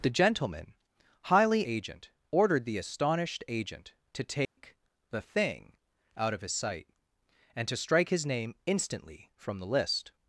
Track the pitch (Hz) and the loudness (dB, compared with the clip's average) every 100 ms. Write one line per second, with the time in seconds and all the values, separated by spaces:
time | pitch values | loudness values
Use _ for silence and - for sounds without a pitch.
0 | 135 123 190 226 101 80 - - _ _ | 0 4 2 2 -4 -6 -12 -20 _ _
1 | _ _ - 185 220 220 175 110 - - | _ _ 4 6 6 4 2 -4 -6 -14
2 | - _ _ 165 208 147 117 104 - - | -20 _ _ 2 4 4 2 -4 -6 -2
3 | 147 165 170 - - 117 110 - - _ | 0 0 -2 -6 -6 -4 -4 -10 -18 _
4 | _ - 131 - 135 _ - _ _ _ | _ -10 -6 -4 -4 _ -20 _ _ _
5 | _ 113 - 208 180 67 52 _ _ _ | _ -8 -2 0 0 -4 -14 _ _ _
6 | _ - 110 104 98 - 110 87 - _ | _ -2 -2 -2 -6 -4 -4 -6 -10 _
7 | _ _ _ _ _ - 117 123 - 160 | _ _ _ _ _ -6 -4 -4 2 4
8 | 175 180 147 123 113 - - 196 - - | 4 0 0 -2 -4 -6 -2 -2 -2 -8
9 | 76 76 - _ - 98 92 135 - - | -10 -20 -20 _ -8 -6 0 0 0 -4
10 | - _ | -6 _